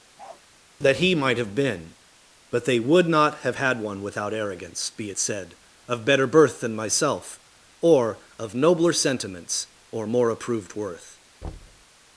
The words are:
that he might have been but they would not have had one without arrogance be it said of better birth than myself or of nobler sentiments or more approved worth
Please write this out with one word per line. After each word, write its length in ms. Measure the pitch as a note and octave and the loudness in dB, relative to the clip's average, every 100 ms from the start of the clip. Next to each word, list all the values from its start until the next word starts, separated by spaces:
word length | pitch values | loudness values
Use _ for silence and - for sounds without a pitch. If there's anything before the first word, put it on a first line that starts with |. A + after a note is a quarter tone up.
| _ - - - _ _ _ _ | _ -20 -20 -20 _ _ _ _
that 140 | C#3 B2+ | 2 4
he 180 | F3+ | 2
might 240 | E3+ C3+ A#2 | 2 2 0
have 160 | A2 | -2
been 400 | G#2+ C#3 F#2 E2 - _ _ _ _ _ | -2 -2 -2 -10 -20 _ _ _ _ _
but 160 | A#2+ C3+ | -2 0
they 140 | A#2+ | 0
would 280 | A#2+ F3 E3+ | 4 4 4
not 340 | D#3 D3+ D3+ | 4 2 0
have 120 | C3 | -4
had 260 | A2+ C3+ A#2+ | 0 -2 0
one 220 | G#2+ G2 | -4 -6
without 320 | G2+ A2 G#2 | -8 -6 -4
arrogance 560 | A2 G#2 F2+ F2 - - | -4 -6 -8 -12 -10 -10
be 220 | - G#2 | -8 -10
it 100 | F#2 | -6
said 380 | - G#2 E2+ - - _ - | -4 -6 -10 -18 -20 _ -8
of 160 | A#2+ | -4
better 200 | A2 C#3 | 2 2
birth 360 | C3 D#3 C#3 - | 4 6 6 2
than 120 | A#2+ | -6
myself 680 | A2 G#2+ - D3 G2 - - _ _ - _ | -6 -2 0 0 -2 -8 -20 _ _ -20 _
or 400 | E3+ D3 A2+ G2 - - | 4 6 4 -4 -14 -12
of 160 | A2+ | -8
nobler 380 | A#2+ D#3 E3+ E3+ | 2 2 4 2
sentiments 760 | D#3 D3+ B2 G2+ F2+ - - - - _ | 2 0 -2 -6 -10 -8 -8 -8 -18 _
or 160 | A2+ G#2+ | -8 0
more 220 | B2 A#2 | 2 2
approved 480 | A2 - A2+ F#2 G#2 | 0 -4 -6 -6 -10
worth 420 | G2+ E2 - - _ _ - - - - _ _ _ | -8 -10 -18 -20 _ _ -14 -14 -20 -20 _ _ _